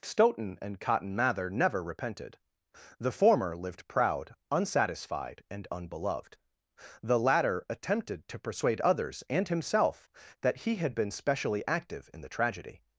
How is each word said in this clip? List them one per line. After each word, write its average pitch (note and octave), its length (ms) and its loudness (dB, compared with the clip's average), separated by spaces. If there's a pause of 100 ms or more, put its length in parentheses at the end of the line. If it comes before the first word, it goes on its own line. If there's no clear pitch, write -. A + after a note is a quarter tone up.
Stoughton A2+ 580 4
and G2+ 180 -8
Cotton G2 360 0
Mather G#2 340 0
never G#2+ 340 0
repented. E2+ 540 -8 (640)
The B2 120 0
former C3 440 4
lived F2 320 -8
proud, F2+ 460 0 (160)
unsatisfied F2+ 1000 -2
and G2+ 220 -10
unbeloved. E2+ 680 -6 (640)
The A#2 180 4
latter A#2+ 480 4
attempted A#2 600 -4
to - 100 -10
persuade A2 420 0
others A#2 480 0
and F3 200 0
himself E3+ 600 0 (340)
that B2+ 160 2
he A3+ 180 -2
had E3 180 -2
been G#2 160 0
specially A2+ 560 0
active C3+ 480 -4
in D#2+ 80 -12
the C2+ 60 -12
tragedy. G2+ 540 -2 (160)